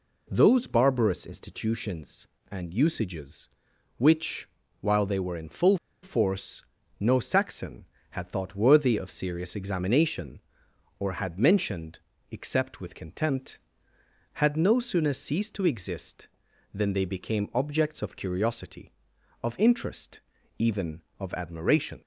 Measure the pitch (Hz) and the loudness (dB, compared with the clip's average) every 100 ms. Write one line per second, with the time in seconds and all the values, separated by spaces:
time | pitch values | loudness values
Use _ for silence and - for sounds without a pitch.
0 | _ _ _ 98 160 254 - 117 135 127 | _ _ _ 4 6 6 2 4 4 4
1 | 107 90 - 90 - - 110 113 - 82 | 0 0 -6 -10 -12 -4 -2 -2 -4 -6
2 | 76 - - _ _ 95 87 95 160 - | -8 -12 -12 _ _ -8 -4 0 0 0
3 | 98 85 69 - - _ _ _ _ _ | -4 -4 -10 -16 -18 _ _ _ _ _
4 | 135 160 - - - _ _ _ 101 104 | 4 4 -2 -8 -14 _ _ _ 0 2
5 | 101 98 90 85 80 - 180 196 _ _ | 2 0 -2 -4 -8 2 2 2 _ _
6 | - 123 98 95 - - _ _ _ _ | -4 2 2 0 -6 -10 _ _ _ _
7 | 107 127 - 185 202 - 80 60 - _ | 2 2 4 0 0 -8 -10 -10 -20 _
8 | _ - 90 101 92 98 117 147 131 104 | _ -10 -4 -4 -4 2 6 6 6 0
9 | 92 - 92 87 90 104 95 95 90 127 | -2 -6 -4 -4 -6 -6 -4 -2 2 2
10 | 160 - 73 67 _ _ _ _ _ _ | 2 -2 -8 -14 _ _ _ _ _ _
11 | 98 92 95 85 131 202 - 92 80 - | -4 -2 -6 2 4 4 0 -6 -8 -14
12 | _ _ _ 107 - 131 131 - 90 - | _ _ _ -10 -2 -2 -2 -8 -12 -10
13 | 82 - 151 135 - - _ _ _ _ | -14 -4 -2 -2 -4 -16 _ _ _ _
14 | _ _ _ - 151 147 175 247 240 175 | _ _ _ 0 0 4 4 2 2 0
15 | 151 135 - 165 208 - 180 113 - 85 | 2 -2 -2 -2 -2 0 0 0 -4 -6
16 | - - - _ _ _ _ 98 101 98 | -6 -12 -20 _ _ _ _ 0 0 2
17 | 92 95 - 110 104 123 147 147 151 - | 0 -4 -2 -2 0 -2 -2 0 0 -2
18 | 104 - 92 90 110 - - - - _ | -8 -6 -4 0 0 -2 -10 -14 -18 _
19 | _ _ _ _ 120 - 226 240 87 - | _ _ _ _ -6 4 4 4 -2 -8
20 | - - _ _ _ _ 117 101 85 78 | -12 -14 _ _ _ _ 0 0 -4 -6
21 | _ _ 95 85 87 82 90 151 - 64 | _ _ -6 -6 -6 -2 2 2 0 -10